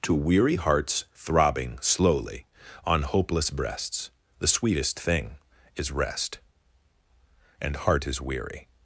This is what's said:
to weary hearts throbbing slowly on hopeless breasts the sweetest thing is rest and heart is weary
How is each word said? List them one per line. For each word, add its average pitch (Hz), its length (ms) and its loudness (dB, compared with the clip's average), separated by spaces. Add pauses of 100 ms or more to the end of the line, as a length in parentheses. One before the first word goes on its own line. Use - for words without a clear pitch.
to 87 120 2
weary 90 400 4
hearts 76 580 0
throbbing 65 680 2
slowly - 680 2 (380)
on 82 180 2
hopeless 85 480 0
breasts - 580 -6 (300)
the - 80 0
sweetest 85 520 0
thing 64 360 -2 (400)
is 71 160 -6
rest - 480 -4 (1200)
and 73 140 -4
heart 73 320 2
is 67 120 -4
weary 64 480 -8 (180)